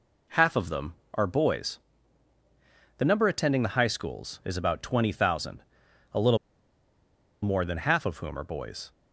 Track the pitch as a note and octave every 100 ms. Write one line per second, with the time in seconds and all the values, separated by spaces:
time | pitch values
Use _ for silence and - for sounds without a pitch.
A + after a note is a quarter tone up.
0 | _ _ _ - E3 B2+ F2 D2 D2+ -
1 | _ - G2 C3 D3 C2+ - - _ _
2 | _ _ _ _ _ _ _ _ _ _
3 | C#3+ G#3 G#3+ - D3+ C3+ A2+ C3 A#2+ -
4 | D#2 A1 - - - F2+ F2 D#2+ - B2
5 | A2+ F2+ F#2+ D#2+ - - _ _ _ _
6 | _ - A2+ A2+ _ _ _ _ _ _
7 | _ _ _ _ G#2 F#2+ F2 E2+ C#3+ D#3+
8 | G2+ D#2+ D#2 C#2+ D2+ D#2 A1+ G1+ - _
9 | _